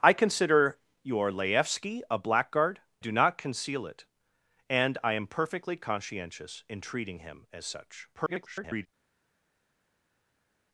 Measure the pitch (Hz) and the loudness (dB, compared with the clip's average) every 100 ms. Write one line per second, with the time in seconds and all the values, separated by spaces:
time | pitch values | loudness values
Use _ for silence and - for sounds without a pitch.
0 | 156 196 214 - 175 151 139 - _ _ | 8 8 2 2 4 6 6 0 _ _
1 | 135 110 101 95 95 110 156 - 196 233 | -4 0 2 0 2 2 2 -2 -6 -8
2 | - 110 104 113 - 151 165 190 _ _ | -4 -4 2 2 2 2 0 -2 _ _
3 | 117 110 160 - 143 120 - 139 92 - | -4 4 2 2 -8 -6 -6 -6 -8 -14
4 | - _ _ _ _ _ _ 127 131 131 | -20 _ _ _ _ _ _ 0 2 0
5 | 117 107 98 - 156 180 180 175 - 104 | -2 -2 -4 -4 -4 -4 -8 -8 -4 -4
6 | - 101 87 - - - - 101 - 123 | -4 -10 -10 -12 -14 -16 -12 -12 -8 -8
7 | 101 85 80 73 _ 87 - 73 - - | -8 -10 -14 -18 _ -14 -12 -12 -16 -20
8 | - - 160 180 - - 202 110 92 _ | -20 -6 -6 -6 -8 -12 -8 -8 -8 _
9 | _ _ _ _ _ _ _ _ _ _ | _ _ _ _ _ _ _ _ _ _
10 | _ _ _ _ _ _ _ | _ _ _ _ _ _ _